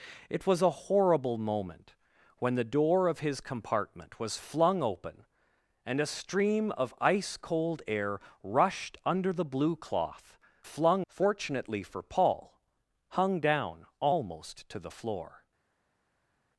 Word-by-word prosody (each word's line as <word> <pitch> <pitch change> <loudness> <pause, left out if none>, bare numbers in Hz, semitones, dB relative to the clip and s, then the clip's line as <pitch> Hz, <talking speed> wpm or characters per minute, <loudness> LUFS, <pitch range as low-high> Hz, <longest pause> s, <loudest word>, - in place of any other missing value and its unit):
It - - -5
was 190 -2 +4
a 185 - +7
horrible 165 -7 +3
moment 105 -5 -5 0.4
when 125 +1 0
the 125 - +2
door 155 +10 +4
of 165 -4 0
his 145 -3 -2
compartment 120 -6 -5
was - - -3
flung 170 +4 +2
open 95 - -5 0.6
and 125 +5 -2
a 150 - +3
stream 205 +7 0
of 130 - -2
ice 195 0 +2
cold 165 -2 -2
air 100 -2 -2 0.2
rushed - - +1
under 185 +4 +1
the 180 0 -2
blue 150 +4 0
cloth - - -5 0.2
flung, 170 +4 +2
fortunately 145 - -1
for 90 - -10
Paul, - - +1 0.5
hung 185 0 +1
down 145 - +1
almost - - -2
to - - -9
the - - -13
floor. - - -8
155 Hz, 130 wpm, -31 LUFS, 125-185 Hz, 0.6 s, a